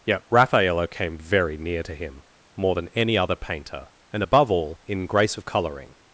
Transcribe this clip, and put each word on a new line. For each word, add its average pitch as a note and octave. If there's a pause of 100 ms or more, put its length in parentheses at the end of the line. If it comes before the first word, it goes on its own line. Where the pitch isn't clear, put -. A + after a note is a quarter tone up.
Yet G2
Raffaello G2
came E2
very E2
near E2
to E2
him, C#2+ (320)
more F#2+
than E2+
any A2+
other F#2
painter, D2 (240)
and G#2
above A#2+
all E2
in F#2+
grace G#2
of G#2+
colouring. C#2+ (200)